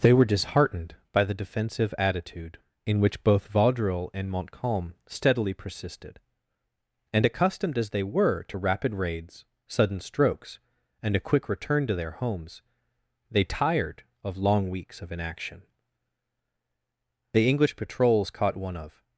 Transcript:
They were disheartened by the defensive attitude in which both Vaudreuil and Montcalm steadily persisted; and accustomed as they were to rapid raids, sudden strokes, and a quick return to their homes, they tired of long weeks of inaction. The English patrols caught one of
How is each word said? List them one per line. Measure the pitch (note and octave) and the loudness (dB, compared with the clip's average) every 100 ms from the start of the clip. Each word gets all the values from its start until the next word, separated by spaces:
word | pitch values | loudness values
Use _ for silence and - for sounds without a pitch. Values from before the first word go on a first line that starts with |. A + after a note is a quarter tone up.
They | B2 | 8
were | B2+ | 6
disheartened | A2+ G2+ - C#3+ D3 F2 E2 - _ | 6 2 0 2 2 0 -10 -16 _
by | G2+ | 0
the | G2+ | 0
defensive | G2 G2 A2+ A2 - A2 - | -2 -6 -4 -4 -2 -2 0
attitude | F#2+ F#2 - E2+ E2 - _ _ - | -2 -2 -8 -14 -14 -16 _ _ -2
in | G#2 | 2
which | G2+ - | 2 2
both | - G2+ - | 4 2 2
Vaudreuil | G#2+ A2+ B2+ G#2 F2+ F2+ | 2 2 2 -2 -2 -6
and | G2 F#2+ | -6 -4
Montcalm | F#2 F2+ - B2+ G#2 E2+ - | -6 -6 -8 -4 -4 -6 -14
steadily | _ - C#3 B2 G2+ | _ 0 0 2 -2
persisted; | F#2 G2 - F2 - - - _ _ _ _ _ _ _ _ _ | -4 -12 -12 -14 -14 -18 -20 _ _ _ _ _ _ _ _ _
and | A2 | 2
accustomed | A#2 - F#3 - F3 B2 | 2 2 0 0 -4 -2
as | G#2+ | -2
they | G#2 | -2
were | G2 D3 F#3+ F#2 | -2 0 0 0
to | - | -6
rapid | G2 F#2+ G2 C3 | -4 0 0 -2
raids, | G2+ F2 E2 E2+ - _ _ _ | -2 -2 -4 -10 -20 _ _ _
sudden | - G#2+ G2 | 0 2 0
strokes, | - - C#3 - - - _ _ _ _ | -6 2 2 2 -12 -20 _ _ _ _
and | A2 G2+ | -2 -2
a | - | 2
quick | C#3+ - | 0 0
return | G2+ - D3 C3 | -6 -2 -2 0
to | |
their | F2+ E2 | -2 -4
homes, | - B2 F#2+ D#2+ - _ _ _ _ _ _ _ | -4 -4 -4 -10 -18 _ _ _ _ _ _ _
they | A2 | 0
tired | F#2+ - D3 E3 E2 - _ _ | 0 0 0 0 -2 -10 _ _
of | G2+ F#2 | -10 0
long | G2 G#2 F#2+ | 2 2 0
weeks | F#2 - - | -6 -8 -14
of | F2+ | -10
inaction. | F2 E2+ - - - _ _ _ _ _ _ _ _ _ _ _ _ _ _ _ _ _ | -6 -6 -8 -14 -14 _ _ _ _ _ _ _ _ _ _ _ _ _ _ _ _ _
The | A2+ A#2 | 2 2
English | C#3+ D3 - | 4 0 0
patrols | G#2+ - B2 A2 F#2+ | -12 0 2 4 0
caught | - G2+ G2 | -2 -2 -2
one | F#2+ F2 | -8 -8
of | D#2 _ _ | -12 _ _